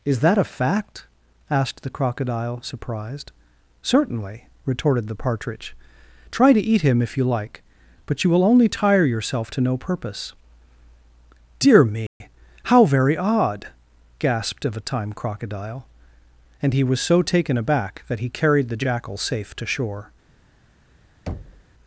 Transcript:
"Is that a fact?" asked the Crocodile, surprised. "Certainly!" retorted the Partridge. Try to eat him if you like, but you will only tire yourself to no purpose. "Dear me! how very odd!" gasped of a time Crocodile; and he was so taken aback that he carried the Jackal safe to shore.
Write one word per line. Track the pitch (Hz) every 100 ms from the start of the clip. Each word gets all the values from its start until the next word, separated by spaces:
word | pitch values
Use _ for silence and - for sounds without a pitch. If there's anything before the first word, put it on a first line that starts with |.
"Is | 147 127
that | 151 214
a |
fact?" | - - 127 202 - - - _ _ _ _
asked | 143 131 -
the | 131
Crocodile, | - 131 - 123 117 117 120
surprised. | - 117 - 110 107 143 - _ _ _ _ _
"Certainly!" | - 269 302 117 98 107 - -
retorted | - 127 151 123 107
the |
Partridge. | 107 131 113 - 113 - - - - - - -
Try | - 269
to | 220
eat | 214 220
him | 143 120
if | 120 -
you |
like, | 127 117 104 - _ _ - -
but | - 143
you | 180
will | 175
only | 185 247 233
tire | - 202 196
yourself | 156 113 - 123 113
to | -
no | 127 127
purpose. | - 180 110 101 - - - - _ _ - - _ _ - - _ _
"Dear | 269 214
me! | 117 110 107 _ - _ - -
how | - 247
very | 185 135 131 156
odd!" | 190 226 127 104 - - _ _ _ _
gasped | 143 117 - -
of | 131 110
a |
time | - 127 104
Crocodile; | 104 117 104 104 101 104 123 - - - - _ _ _ _
and | 139
he | 131
was | 127 127
so | - 175
taken | 170 180 156 123
aback | 113 147 95 - -
that | 113
he | 120
carried | - 156 147 123
the | 113
Jackal | 135 120 - 101
safe | - 117 101
to | -
shore. | 113 - 113 101 - _ _ _ _ _ _ _ _ _ _ _ - - - - _ _